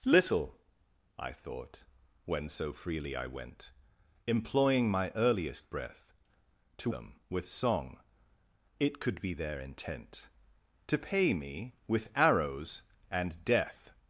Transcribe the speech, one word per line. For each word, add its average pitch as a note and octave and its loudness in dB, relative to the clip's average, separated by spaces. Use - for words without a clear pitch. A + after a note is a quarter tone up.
Little B2+ 4
I B1+ -6
thought, B1 -12
when D2+ -2
so D2+ -2
freely D2 -6
I B1+ -4
went, B1+ -12
Employing B2 4
my F#2+ 2
earliest G2+ 0
breath, - -8
To - -2
them A1+ -8
with - -4
song, E2+ 0
it C#3+ 0
could A#2 -2
be F2+ -4
their D2+ -4
intent - -10
To D3+ 2
pay F#3 2
me D#2 -6
with A2 0
arrows D#2+ 2
and F2+ -2
death! - 0